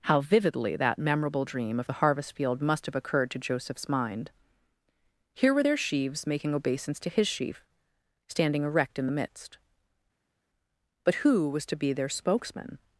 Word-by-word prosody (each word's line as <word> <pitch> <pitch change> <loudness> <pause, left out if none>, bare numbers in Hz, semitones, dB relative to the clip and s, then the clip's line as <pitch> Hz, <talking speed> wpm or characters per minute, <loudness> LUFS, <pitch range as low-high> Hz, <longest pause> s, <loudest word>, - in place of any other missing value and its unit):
How 150 -2 +4
vividly 170 +2 +2
that 120 -3 +2
memorable 145 -2 0
dream 120 -3 -3
of 125 - -7
the 135 - -4
harvest 145 -1 +2
field 130 -2 -1
must 155 +1 +1
have - - -7
occurred 130 -1 0
to 130 - -6
Joseph's 130 +2 -5
mind! 120 -5 -2 1.0
Here 265 +1 +5
were 285 +1 +4
their 290 +1 +4
sheaves 145 - -1
making 150 0 -1
obeisance 140 +1 -2
to 175 - -5
his 210 +3 +3
sheaf, - - -4 0.6
standing 150 -3 +1
erect 150 -2 +1
in 130 - -1
the 130 - -1
midst. 145 -1 -6 1.5
But 175 - +4
who 215 - +4
was 150 -1 -3
to - - -3
be 140 -2 0
their 135 0 -3
spokesman 185 - -3
145 Hz, 165 wpm, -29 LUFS, 135-155 Hz, 1.5 s, Here